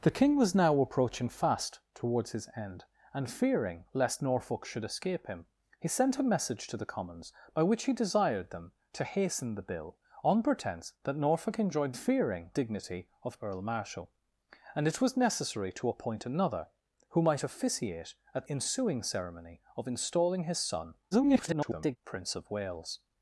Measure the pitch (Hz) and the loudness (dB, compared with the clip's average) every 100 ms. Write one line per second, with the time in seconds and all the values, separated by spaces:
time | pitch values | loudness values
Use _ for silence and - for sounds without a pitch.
0 | 160 - 285 285 214 190 170 143 127 - | 2 6 6 8 6 6 6 6 4 4
1 | 123 - 120 - 160 120 - - _ - | 2 2 -4 2 2 2 -2 -10 _ -4
2 | 120 120 113 110 - 113 104 90 - _ | 0 0 0 -6 -8 -8 -8 -10 -16 _
3 | - 139 131 - 254 240 101 85 - 131 | -10 -6 -6 0 2 2 0 -4 -6 0
4 | 123 - 139 127 - 117 - 120 107 - | 0 2 0 0 0 -6 -4 -6 -4 -4
5 | 185 180 - 90 87 _ _ _ 170 - | -4 -4 -6 -12 -12 _ _ _ -4 2
6 | 262 262 269 185 - 113 - 107 110 - | 2 4 2 2 0 -6 -6 -6 -6 -6
7 | 90 82 - - - - 165 226 - 233 | -8 -10 -16 -20 -6 2 4 4 0 0
8 | 208 208 180 104 90 87 85 _ _ - | 2 4 2 0 -4 -10 -12 _ _ -6
9 | 135 - 92 - 123 101 95 87 78 _ | -2 0 0 -2 -4 -6 -4 -6 -6 _
10 | _ - 151 208 226 277 - 85 - _ | _ -2 2 4 2 0 -2 -6 -10 _
11 | - 143 147 160 - 214 202 147 139 123 | -4 0 2 2 0 0 0 0 -2 -2
12 | - 262 156 90 85 - 117 101 - 90 | 0 2 2 -2 -2 -2 -2 -4 -6 -8
13 | - _ 127 - 107 92 104 117 101 - | -10 _ -10 -8 -8 -6 -4 -4 -4 -10
14 | 90 _ _ _ _ - - 151 151 - | -12 _ _ _ _ -20 -8 0 0 2
15 | 254 - 247 - 143 107 95 - 120 - | 0 4 2 2 -4 -2 -4 -2 -4 -2
16 | 120 107 120 151 180 95 78 _ _ _ | -4 -4 -4 0 0 -2 -8 _ _ _
17 | _ 170 165 147 139 - 254 - 113 82 | _ 2 4 2 -2 -2 -2 -2 -4 -6
18 | 82 - _ - - 143 - - 247 131 | -12 -16 _ -8 -4 -4 -2 0 0 0
19 | - 101 90 85 85 87 _ - 123 120 | -2 -4 -6 -10 -16 -18 _ -8 -4 -4
20 | - 175 175 185 165 175 - 82 82 - | 0 2 2 0 -2 -4 -2 -4 -6 -14
21 | _ 208 277 269 - 156 147 - 156 123 | _ 4 6 4 4 0 0 0 -2 -4
22 | - 95 92 92 - 104 98 85 82 - | -10 -8 -6 -8 -4 -4 -4 -6 -10 -14
23 | _ _ | _ _